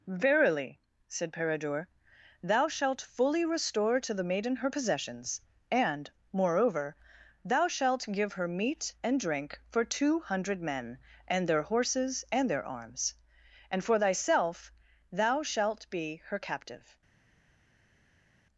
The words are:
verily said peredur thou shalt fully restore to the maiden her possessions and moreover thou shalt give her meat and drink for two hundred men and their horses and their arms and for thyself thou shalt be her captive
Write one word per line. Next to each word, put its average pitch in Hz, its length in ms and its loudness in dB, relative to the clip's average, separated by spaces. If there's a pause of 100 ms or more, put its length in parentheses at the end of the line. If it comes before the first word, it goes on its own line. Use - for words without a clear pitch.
verily 185 720 4 (280)
said 165 240 -6
peredur 156 560 -2 (540)
thou 226 260 2
shalt 269 320 -2
fully 294 460 0
restore 254 540 0
to 226 160 -4
the 190 80 -2
maiden 202 320 -2
her 262 160 -2
possessions 139 720 -4 (280)
and 160 400 0 (220)
moreover 175 640 2 (480)
thou 285 240 2
shalt 254 420 0
give 202 220 0
her 180 160 -2
meat 202 460 -4 (100)
and 254 160 2
drink 147 480 -4
for 226 160 0
two 294 360 0
hundred 190 420 -4
men 131 360 -6 (300)
and 185 180 0
their 156 180 2
horses 254 680 -2
and 254 180 2
their 143 160 -2
arms 120 480 -8 (560)
and 190 140 -2
for 220 160 4
thyself 190 720 2 (400)
thou 226 300 2
shalt 214 480 -2
be 160 380 -6
her 202 120 -4
captive - 560 -10 (1600)